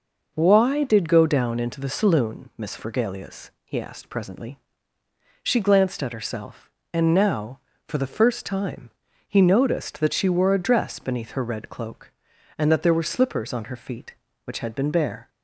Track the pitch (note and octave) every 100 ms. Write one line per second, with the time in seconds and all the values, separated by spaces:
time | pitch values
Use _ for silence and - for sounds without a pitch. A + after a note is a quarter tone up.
0 | _ _ _ - E3+ G#3 B3 C#4+ D4 G#3
1 | E3 E3 D#3+ C#3+ A#2+ A#2 A#2+ C3+ C3+ -
2 | - D#3+ A2+ - - - G#2 - A#2 B2
3 | A2 F#2+ E2+ - - _ _ B2+ A2+ -
4 | - A#2+ A2 - A2+ C#3 _ _ _ _
5 | _ _ _ _ - A#3+ G3+ G3 F#3+ -
6 | B2+ A2+ - A2 G#2+ - _ _ _ E3+
7 | E3 E3+ G3+ A#2+ G#2+ C3+ _ _ - C#3
8 | C3 - A#3 - - G3 G3 - - _
9 | _ _ _ G3+ F3+ G3+ C4 G2 - -
10 | D#3 - F#3+ F3 F#3 G3 F#3 A#3+ - -
11 | - B2 A2+ - A#2 A2 - - A2+ -
12 | - _ _ _ _ - D3+ D#3 E3+ E3
13 | D#3 - B3+ B2+ A2 B2 G#2+ B2 - A#2
14 | - _ _ _ - - A#2 A#2 D3 E3
15 | C3+ G#2+ - _